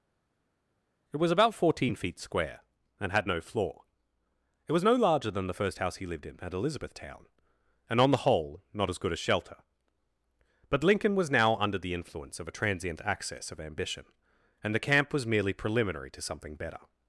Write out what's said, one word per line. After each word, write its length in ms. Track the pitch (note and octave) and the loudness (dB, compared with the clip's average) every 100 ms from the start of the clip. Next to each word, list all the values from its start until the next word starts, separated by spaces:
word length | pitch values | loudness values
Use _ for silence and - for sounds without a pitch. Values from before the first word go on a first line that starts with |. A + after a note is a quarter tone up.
| _ _ _ _ _ _ _ _ _ _ _ | _ _ _ _ _ _ _ _ _ _ _
It 40 | D3 | 0
was 140 | E3+ | 4
about 220 | E3+ A3+ | 6 4
fourteen 420 | - E3+ - B2+ G#2 | 6 2 4 0 0
feet 240 | F2+ - | -4 -6
square, 420 | - F#2 D2+ A#1+ _ _ _ _ | -4 -2 -2 -8 _ _ _ _
and 140 | G2+ | 0
had 160 | G#2 G2 | 0 0
no 140 | E2+ | -4
floor. 420 | - A#2+ F2+ - _ _ _ _ _ _ _ _ - | -2 -4 -4 -6 _ _ _ _ _ _ _ _ -2
It 60 | |
was 100 | D#3+ | 0
no 120 | G3+ | 2
larger 360 | B3+ G#3 D3+ A2+ | 4 4 2 0
than 160 | G2 F#2 | -4 -4
the 60 | |
first 240 | F2 G2 - | -2 -2 -2
house 200 | F#2 - | -4 -4
he 100 | F2+ | -8
lived 180 | D#2+ | -8
in 140 | D2+ C2 | -10 -12
at 140 | F2+ | -8
Elizabethtown, 720 | F2+ C3+ D3 D#2+ - D2 - - _ _ _ _ _ _ | -4 -4 -4 -12 -12 -16 -16 -20 _ _ _ _ _ _
and 120 | A#2 | 4
on 100 | C3+ | 6
the 120 | C#3 | 6
whole 400 | C#3 G2+ D2 E2 _ | 4 2 0 -12 _
not 160 | G#2 F#2+ | -2 -2
as 100 | F2 | 0
good 140 | F#2+ | -4
a 40 | E2 | -2
shelter. 400 | - F#2+ - - _ _ _ _ _ _ _ _ _ _ _ | 2 0 0 -20 _ _ _ _ _ _ _ _ _ _ _
But 120 | C#3 | 2
Lincoln 320 | E3 G#3 G#3+ | 4 4 4
was 140 | G3 D#3+ | 2 2
now 280 | C3 A2+ A2+ | 4 6 4
under 200 | G2+ G2 | 0 0
the 160 | F2+ | -4
influence 460 | F2 E2 D#2+ C2+ - | -4 -6 -12 -12 -12
of 80 | E2 | -12
a 60 | |
transient 480 | - A2 F#2 F2+ D#2 | -2 -2 0 -4 -4
access 500 | G#2 F#2+ - - - | -4 -4 -6 -10 -12
of 100 | E2 | -12
ambition, 440 | D#2 D#2 F2 - - _ _ _ _ _ | -10 -6 -6 -6 -12 _ _ _ _ _
and 100 | G#2+ | -4
the 60 | A2 | -2
camp 340 | - C#3+ C#3+ | 2 2 2
was 140 | D3+ A2+ | -2 2
merely 260 | G#2+ G2 | 2 2
preliminary 580 | F#2 G#2+ A2+ G#2 D2+ C2+ | -2 0 0 0 -4 -12
to 100 | - | -12
something 340 | - E2 D#2 | -10 -10 -10
better. 240 | D2+ E2 - - _ | -10 -10 -10 -20 _